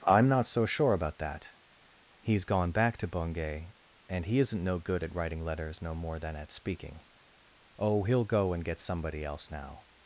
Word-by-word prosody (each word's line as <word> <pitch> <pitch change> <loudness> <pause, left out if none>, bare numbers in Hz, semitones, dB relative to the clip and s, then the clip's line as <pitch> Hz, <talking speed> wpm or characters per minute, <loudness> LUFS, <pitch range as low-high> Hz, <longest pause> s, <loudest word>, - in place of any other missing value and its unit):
"I'm 110 +5 +8
not 130 -3 +5
so 115 -1 +3
sure - - +4
about - - -2
that. - - -6 0.7
He's 105 -4 +2
gone 90 -4 +2
back 115 +4 +3
to - - -3
Bungay, 80 -2 -5 0.4
and 90 -2 -3
he 120 +6 +2
isn't 115 -9 +4
no 90 -1 0
good 90 +1 -2
at 80 - -6
writing 80 -2 -3
letters 80 0 -5
no 85 -1 -6
more 80 -1 -6
than 80 0 -7
at 75 0 -9
speaking. - - -4 0.8
Oh, 105 0 +2
he'll 120 +3 +3
go 100 -4 +2
and 85 -1 -5
get 85 -1 -4
somebody 80 -4 -2
else 75 -1 -3
now." - - -12
85 Hz, 190 wpm, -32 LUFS, 80-105 Hz, 0.8 s, I'm